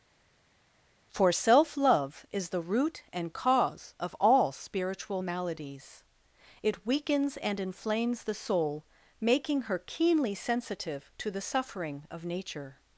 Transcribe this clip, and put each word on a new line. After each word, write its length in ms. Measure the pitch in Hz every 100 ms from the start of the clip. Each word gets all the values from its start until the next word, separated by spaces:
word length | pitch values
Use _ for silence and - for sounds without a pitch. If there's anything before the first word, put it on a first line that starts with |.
| _ _ _ _ _ _ _ _ _ _ _
For 220 | - 185
self 440 | 175 - 247 320 -
love 480 | 277 170 139 - -
is 200 | 202 175
the 100 | 180
root 420 | 165 214 302 - -
and 200 | 180 170
cause 640 | - 262 262 151 127 - -
of 160 | 170 -
all 320 | 208 262 147
spiritual 720 | - - 196 185 190 - 190
maladies; 800 | 185 180 180 160 143 139 - - _ _ _ _ - -
it 220 | 214 -
weakens 520 | 214 285 294 285 277 -
and 240 | 208 196
inflames 640 | 190 - 214 220 240 240
the 100 | -
soul, 480 | 202 - 185 151 151 _ _ _ _
making 500 | 220 277 - 285 226
her 80 | 185
keenly 560 | - - 330 320 247
sensitive 760 | 196 - 240 - 196 - 143 - -
to 120 | 214
the 140 | 190
suffering 600 | - 262 262 196 160 143 151
of 140 | 170
nature. 540 | 170 180 190 151 139 131 _